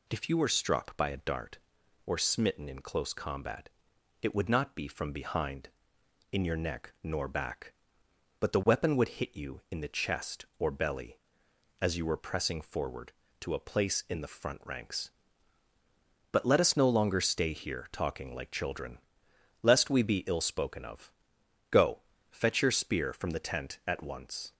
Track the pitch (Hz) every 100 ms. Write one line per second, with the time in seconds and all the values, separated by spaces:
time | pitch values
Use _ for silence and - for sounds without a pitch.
0 | _ - - 165 139 - - 69 - -
1 | 73 69 - 65 55 - _ _ _ _
2 | - 85 - - 107 - 71 67 - 82
3 | 69 - - 69 65 53 - _ _ _
4 | _ _ 113 101 95 120 139 - 71 -
5 | 78 71 - 82 71 69 - _ _ _
6 | _ _ _ 98 87 82 80 64 - _
7 | 78 78 69 - 67 - - _ _ _
8 | _ _ _ _ 110 101 95 123 160 139
9 | 113 - 127 - 71 65 _ 82 73 -
10 | - 90 - - - _ 80 71 76 67
11 | 60 - _ _ _ _ _ _ 92 85
12 | 80 78 - 92 - 82 - 82 69 60
13 | 60 _ _ _ - 73 - 110 101 -
14 | - 85 73 - 78 71 - 64 - -
15 | - _ _ _ _ _ _ _ _ _
16 | _ _ _ 107 120 147 175 - 131 113
17 | 107 92 - - 82 78 - 65 - -
18 | 73 - 65 64 - - 71 67 62 60
19 | _ _ _ _ _ _ 113 127 - 135
20 | 107 95 - 85 - - 71 - 58 55
21 | - _ _ _ _ _ _ 107 73 57
22 | _ _ _ - 117 - 135 - - 92
23 | 67 - 90 80 - 78 67 - - 85
24 | 71 65 67 - -